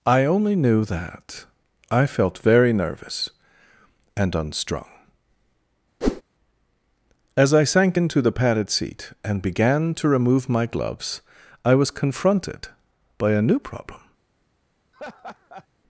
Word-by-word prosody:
I 130 +2 +5
only 205 +6 +1
knew 120 - +3
that 85 -4 -10 0.5
I 125 +5 +3
felt 90 -8 -2
very 120 +3 +5
nervous 90 -6 -4 0.9
and 95 -4 -1
unstrung. 80 -2 -5 2.5
As 135 +3 +5
I 155 - +7
sank 180 +5 +3
into 165 -4 +1
the 115 -3 +2
padded 115 -4 0
seat - - -4
and 105 -2 -3
began 125 - +1
to 160 - -1
remove 130 -1 +2
my 115 -3 0
gloves 115 - -6 0.4
I 125 +2 +6
was 140 0 +2
confronted 185 +8 -2 0.5
by 105 +1 +1
a 105 - +1
new 210 - +2
problem. - - -16
125 Hz, 115 wpm, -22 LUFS, 110-150 Hz, 2.5 s, I